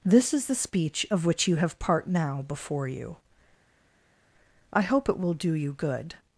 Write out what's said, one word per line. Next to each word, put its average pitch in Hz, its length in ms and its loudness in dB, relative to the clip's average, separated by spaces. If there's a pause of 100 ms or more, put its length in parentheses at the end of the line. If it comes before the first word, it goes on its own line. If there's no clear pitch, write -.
This 220 300 6
is 285 140 -2
the 262 100 -2
speech - 560 -2
of 170 140 2
which 170 200 2
you 170 120 2
have 165 200 0
part - 300 0
now 143 400 -2
before 143 400 -6
you. 131 300 -10 (1500)
I 208 100 4
hope 269 260 2
it - 100 0
will 175 160 0
do 160 180 0
you 143 200 -2
good. 139 460 -6 (180)